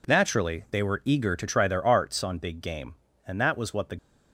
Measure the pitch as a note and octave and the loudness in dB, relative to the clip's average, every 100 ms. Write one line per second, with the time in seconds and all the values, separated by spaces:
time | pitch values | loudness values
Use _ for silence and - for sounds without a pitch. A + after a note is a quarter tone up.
0 | - E3 G3+ A2+ E2+ E2 - G#2 G2+ G2+ | 4 4 4 0 0 -4 -4 -2 0 0
1 | C3 C#3+ G#2+ F2+ G#2 A#2+ G2 F#2 A2 A2+ | 0 0 0 -2 -2 2 2 2 4 4
2 | D#2 - F#2+ F2 F2+ E2 F2+ D#2 B1 - | 2 -4 -4 -4 -6 -8 -8 -8 -10 -16
3 | _ _ - F#2+ C#3 D3 A2+ G#2 - F#2 | _ _ -10 -2 -2 -2 -4 -4 -6 -10
4 | _ _ _ | _ _ _